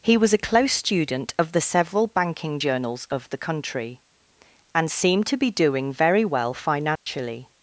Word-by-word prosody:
He 230 +1 +6
was 225 -1 +4
a 215 - +5
close 235 +5 +3
student 150 - -1
of 170 -1 +1
the 170 - +2
several 180 +7 +2
banking 170 -7 -2
journals 125 -3 -2
of 135 -3 -5
the 135 - -5
country, 130 -7 -6 0.7
and 165 -1 +2
seemed 190 +6 +2
to 280 - 0
be 265 -2 +1
doing 135 -6 +1
very 165 +10 +3
well 125 - -1
financially. 145 -5 -4
160 Hz, 165 wpm, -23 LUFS, 135-195 Hz, 0.7 s, He